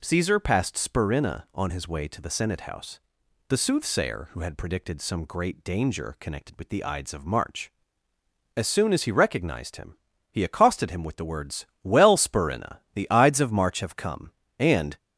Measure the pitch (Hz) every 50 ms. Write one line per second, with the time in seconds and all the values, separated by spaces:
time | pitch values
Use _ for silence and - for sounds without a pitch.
0 | - - 165 170 170 180 208 208 _ - 117 92 90 - - - - - - 127
1 | 107 98 117 143 147 98 69 - - _ _ 78 95 87 82 90 82 80 82 78
2 | 73 76 - - - 82 - - 113 110 95 78 - - - - - - - -
3 | _ _ _ _ _ _ _ _ _ _ 135 127 - - 269 302 - - - -
4 | 78 62 55 52 76 - - 87 82 90 76 - - 85 90 92 _ - 85 71
5 | - - 95 87 80 - - 87 87 92 - - _ - 90 101 127 135 95 80
6 | 64 57 - _ - - 76 71 _ - - - 104 _ 98 101 - 71 73 71
7 | 69 - - 73 69 85 101 113 - - - - - - _ _ _ _ _ _
8 | _ _ _ _ _ _ _ _ _ _ _ 117 113 - - 202 214 220 190 165
9 | - 120 95 123 190 220 - 110 87 82 65 58 62 - - - - - - _
10 | _ _ _ _ _ _ _ 113 92 - - - 214 247 - - - 90 95 87
11 | 80 78 - - 85 80 80 76 73 71 - - - _ _ _ _ 95 101 143
12 | 185 220 202 - - - - 107 85 73 65 58 - - - - _ _ _ 101
13 | 98 - 107 117 127 147 143 135 147 120 107 101 92 90 - - - 90 - -
14 | - 87 69 - - - _ _ _ _ _ - 123 165 143 90 76 73 - _
15 | _ _ _